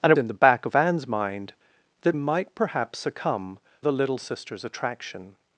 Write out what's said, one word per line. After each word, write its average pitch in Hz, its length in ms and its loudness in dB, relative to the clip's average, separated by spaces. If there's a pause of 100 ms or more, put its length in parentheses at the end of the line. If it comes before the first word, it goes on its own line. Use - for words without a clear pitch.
And 151 80 6
it 156 60 8
in 120 100 0
the 104 60 -6
back 123 320 6
of 123 100 -2
Anne's 156 320 2
mind 101 460 -4 (480)
that 170 140 2
Might 151 420 -2
perhaps 143 440 -4
succumb 98 580 -4 (240)
the 143 100 2
little 135 260 0
sister's - 460 -10
attraction. 110 720 -8 (240)